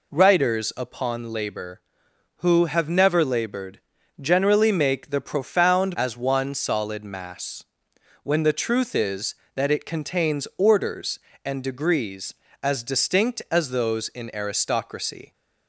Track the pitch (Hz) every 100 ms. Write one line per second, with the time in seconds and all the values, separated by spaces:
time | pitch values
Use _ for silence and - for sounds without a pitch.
0 | _ 147 190 185 131 113 110 - 123 -
1 | 127 120 117 113 104 98 90 90 _ _
2 | _ _ _ _ 175 170 170 160 147 175
3 | 190 170 139 120 110 101 95 92 _ _
4 | _ - 139 180 196 208 220 190 139 135
5 | - 143 - 147 - - 175 185 190 170
6 | 127 113 127 135 135 139 - 110 107 107
7 | 104 95 90 90 - - - _ _ _
8 | _ _ - 151 156 151 - 247 254 123
9 | 101 98 123 - _ - 139 147 - 165
10 | 151 180 160 147 - - 208 208 117 90
11 | - - _ - 139 135 131 127 160 160
12 | 107 95 - - _ _ 139 131 120 135
13 | - 185 233 240 - 170 139 127 113 113
14 | 110 123 117 107 104 101 - 117 - 98
15 | - - - _ _ _